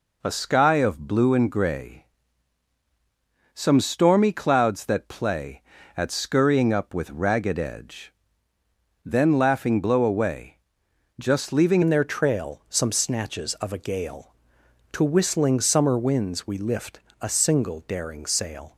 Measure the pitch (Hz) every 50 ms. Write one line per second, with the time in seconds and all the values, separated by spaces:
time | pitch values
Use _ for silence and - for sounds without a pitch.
0 | _ _ _ _ - 98 - - - _ - 131 139 156 160 151 131 107 82 73
1 | 76 71 104 110 120 131 127 127 120 104 - 104 98 85 73 67 62 62 60 -
2 | _ _ _ _ _ _ _ _ _ _ _ _ _ _ _ _ _ _ _ _
3 | _ _ _ _ _ _ _ _ _ _ _ - - 160 143 131 113 - - -
4 | 170 170 185 202 214 214 - - - 156 139 127 120 113 104 - - - 110 92
5 | _ _ - - 120 107 92 78 71 71 67 - _ _ - - - - _ -
6 | 87 82 - - - - - 135 135 143 143 135 127 113 110 101 98 _ - 87
7 | 80 - 71 76 92 101 107 117 101 101 85 85 80 67 57 55 58 - - -
8 | - - _ _ _ _ _ _ _ _ _ _ _ _ _ _ _ _ _ _
9 | _ - 113 120 143 160 151 135 131 135 135 - - 123 117 107 87 107 123 127
10 | 120 113 98 101 113 95 73 64 60 - _ _ _ _ _ _ _ _ _ _
11 | _ _ _ - - 123 139 139 - - 131 143 170 175 190 180 170 165 156 151
12 | 143 - - - 156 143 120 95 80 71 - _ _ _ - - 131 113 110 -
13 | - - 127 113 107 - - - 80 - - - - 98 104 98 _ 104 95 95
14 | 87 78 78 76 - _ _ _ _ _ _ _ _ _ _ _ _ _ - -
15 | 156 147 151 185 180 - - 165 151 135 131 123 - - - 156 147 143 127 120
16 | 117 131 139 131 104 92 90 - - - 101 98 101 110 120 95 - - - -
17 | _ _ _ _ - - - - - - 156 143 117 95 82 80 - - 98 90
18 | 82 80 78 76 76 - - - - 82 76 69 71 - _